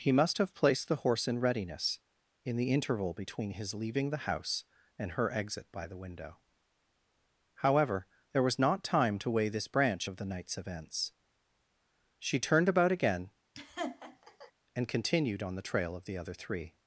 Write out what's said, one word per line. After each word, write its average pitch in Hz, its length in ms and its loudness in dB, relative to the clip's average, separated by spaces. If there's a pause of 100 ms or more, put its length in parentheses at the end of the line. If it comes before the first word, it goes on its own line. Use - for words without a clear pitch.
He 139 100 4
must 143 280 4
have 196 160 0
placed 139 320 4
the 151 180 -2
horse 120 220 2
in 123 100 0
readiness, 120 600 -2 (440)
in 123 120 -2
the 123 180 2
interval 107 400 0
between 101 380 -6
his 95 240 -8
leaving 117 340 -2
the 147 160 -6
house - 380 -2 (340)
and 95 140 -4
her 113 200 0
exit 104 400 -6
by 85 140 -8
the 90 160 -12
window. 82 360 -12 (1200)
However, 139 500 2 (240)
there 139 100 4
was 127 160 4
not 151 260 2
time 117 360 2
to 127 100 -4
weigh 110 200 2
this 107 180 -4
branch 123 420 0
of 95 80 -8
the 104 100 -6
night's 95 320 -6
events. 87 540 -6 (1040)
She - 220 -2
turned 165 300 4
about 185 240 4
again, 95 380 0 (1400)
and 123 140 -2
continued 117 560 0
on 92 100 -4
the 95 80 -6
trail 90 320 -2
of 90 120 -10
the 98 100 -6
other 87 180 -6
three. 85 400 -8 (120)